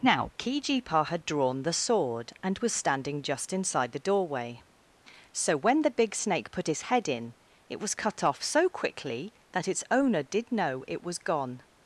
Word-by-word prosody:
Now, 245 -3 +5
Keejeepaa 250 - +1
had 170 -1 -4
drawn 135 -3 +1
the 170 +4 -1
sword, 125 - +1
and 190 +1 -1
was 235 -2 0
standing 145 +2 0
just 145 +6 -3
inside 155 -10 +1
the 145 - -6
doorway; 140 -10 -1 0.7
so, - - +2
when 250 +9 +4
the 300 - +4
big 225 -5 +2
snake 190 -9 0
put 180 - -5
his 160 -3 -1
head 250 -1 +2
in, 115 -1 -4 0.3
it - - -8
was 210 -1 0
cut 215 -2 -3
off 140 - +2
so 305 +4 +4
quickly 370 - -5 0.2
that 185 -2 -2
its 185 - 0
owner 245 - +4
did 210 - -3
know 135 - 0
it - - -6
was 175 0 -4
gone. 130 -4 -2
180 Hz, 180 wpm, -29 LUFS, 140-230 Hz, 0.7 s, Now